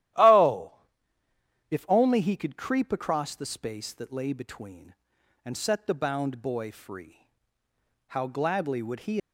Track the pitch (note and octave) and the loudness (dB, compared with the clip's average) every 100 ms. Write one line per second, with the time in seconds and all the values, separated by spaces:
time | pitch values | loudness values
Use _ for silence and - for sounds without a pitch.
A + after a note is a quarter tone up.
0 | _ - A3 G#3+ D#3 G2+ D#2+ _ _ _ | _ 6 8 10 6 2 -10 _ _ _
1 | _ _ _ _ _ _ _ D3+ - G3+ | _ _ _ _ _ _ _ -6 2 4
2 | B3+ B3 F3+ G3 D#3 - - C4 - G3 | 6 4 2 -2 -6 -8 -2 -2 0 -4
3 | - D#3 C#3+ - C#3 - A#2+ G#2+ - - | -2 -2 -2 -10 -12 -8 -10 -10 -14 -12
4 | A#2 C3 C3+ C3 B2+ - G2+ F2+ E2 _ | -10 -6 -6 -6 -10 -12 -14 -16 -20 _
5 | _ _ _ _ B2 B2 - G#3 - D3+ | _ _ _ _ -12 -8 -4 -4 -4 -4
6 | C#3+ C#3 C#3 B2+ C3 A#2+ A2 - - F#2+ | -2 -2 -4 -6 -6 -6 -6 -14 -14 -14
7 | D#2+ _ _ _ _ _ _ _ _ _ | -14 _ _ _ _ _ _ _ _ _
8 | _ C3+ C3 C3 D#3 F#3+ D3+ B2+ A2+ A#2+ | _ -6 -4 -2 -2 -2 -2 -4 -6 -8
9 | - G#3+ _ | -6 -6 _